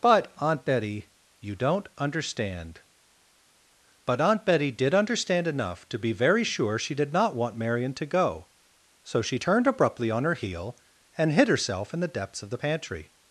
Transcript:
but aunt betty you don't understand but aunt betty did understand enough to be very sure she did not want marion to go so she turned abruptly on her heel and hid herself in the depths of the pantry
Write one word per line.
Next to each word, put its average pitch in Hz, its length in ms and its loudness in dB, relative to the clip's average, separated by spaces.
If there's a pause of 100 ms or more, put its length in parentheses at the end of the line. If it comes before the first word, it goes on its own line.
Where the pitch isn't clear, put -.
but 226 380 4
aunt 156 260 0
betty 107 420 -2 (320)
you 101 160 -8
don't 156 320 0 (100)
understand 104 840 -4 (1200)
but 123 140 2
aunt 196 260 2
betty 147 260 2
did 131 240 2
understand 196 520 0
enough 117 420 -4
to 113 100 -6
be 113 120 -2
very 143 320 2
sure 113 360 0
she - 160 -6
did 143 180 -2
not 196 220 2
want 117 200 -2
marion 120 380 -2
to 156 120 -6
go 139 420 0 (560)
so - 180 0
she 123 160 -4
turned 208 320 2
abruptly 123 420 2
on 113 140 0
her 165 120 0
heel 90 420 -8 (400)
and 156 160 2
hid - 160 6
herself 104 440 -2
in 165 60 -6
the 175 80 -2
depths - 340 -8
of 101 80 -14
the 120 80 -6
pantry 147 560 -6 (200)